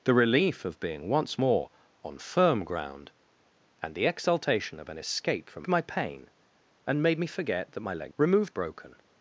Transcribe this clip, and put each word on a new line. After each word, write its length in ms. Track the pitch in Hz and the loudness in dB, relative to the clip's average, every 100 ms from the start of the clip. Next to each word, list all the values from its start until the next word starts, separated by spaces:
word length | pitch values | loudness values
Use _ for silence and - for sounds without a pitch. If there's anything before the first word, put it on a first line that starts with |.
The 120 | - | 6
relief 500 | 123 117 127 190 - | 6 6 6 4 0
of 140 | 92 - | -8 -6
being 300 | 87 76 82 | -6 -4 0
once 280 | 143 143 - | 0 0 0
more 320 | 131 101 67 _ _ _ | 2 2 0 _ _ _
on 140 | - 69 | -14 -12
firm 460 | - - 180 117 | -2 4 4 4
ground, 480 | 87 85 73 69 71 _ _ _ _ _ _ _ | -2 -6 -6 -12 -18 _ _ _ _ _ _ _
and 100 | 80 | -10
the 140 | 80 127 | -2 -2
exultation 720 | - - 170 - 113 - 78 | 0 0 0 2 0 -2 -10
of 100 | 73 | -12
an 80 | 80 | -10
escape 500 | - - - 87 - | -8 -4 -2 -4 -6
from 200 | - 76 | -10 -2
my 140 | 175 | -2
pain 480 | - - 113 67 - _ _ _ _ _ - | 0 -6 -6 -8 -18 _ _ _ _ _ -4
and 160 | 147 | 2
made 160 | 165 160 | 2 2
me 80 | 170 | -4
forget 460 | - 147 90 - | -4 -2 -2 -4
that 80 | - | -8
my 140 | 104 | -6
leg 180 | 85 73 - | -6 -8 0
removed 360 | 160 196 202 | 4 4 2
broken. 480 | - 82 - 64 - _ _ | -4 -6 -6 -20 -20 _ _